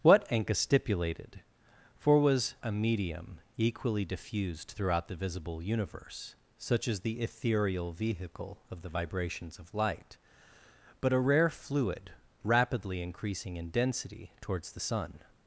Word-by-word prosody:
What - - +10
Encke 110 -2 +1
stipulated 95 -12 +1 0.5
for 150 0 +7
was 135 -5 +4
a 115 -3 -3
medium 105 -6 -1 0.2
equally 115 -2 +1
diffused 95 -1 -5
throughout 85 -4 0
the 90 - -7
visible 85 -2 -5
universe, 105 +1 -4 0.2
such 120 +1 0
as 105 -5 0
the 115 +3 -3
ethereal 105 -7 0
vehicle 90 -2 -5
of 90 -2 -11
the 90 - -8
vibrations 85 0 -4
of 85 - -19
light, 110 -1 -2 0.8
but 130 0 +3
a 130 - +5
rare 145 +6 +6
fluid, 140 -3 -3 0.3
rapidly 115 -5 +3
increasing 90 +1 -5
in 85 0 -7
density 125 +2 -1
towards - - -5
the - - -11
sun. - - -3
105 Hz, 130 wpm, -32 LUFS, 90-115 Hz, 0.8 s, What